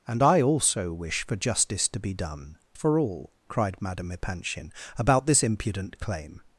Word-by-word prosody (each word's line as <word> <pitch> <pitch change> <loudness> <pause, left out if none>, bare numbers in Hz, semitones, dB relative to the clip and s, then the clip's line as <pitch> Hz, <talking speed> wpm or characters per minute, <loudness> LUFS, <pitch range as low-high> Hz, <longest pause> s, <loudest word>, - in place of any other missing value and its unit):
"And 115 +2 0
I 160 +5 +8
also 125 - +3
wish 85 -1 -4
for - - -4
justice - - +2
to - - -8
be 100 - -6
done, 80 -4 -10
for 155 0 +1
all," 125 - -3
cried 95 -3 -2
Madame 90 -2 -7
Epanchin, 90 0 -7 0.3
"about 130 -1 +4
this 150 -4 +7
impudent 105 -3 -4
claim. - - -8
100 Hz, 165 wpm, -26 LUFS, 90-130 Hz, 0.3 s, I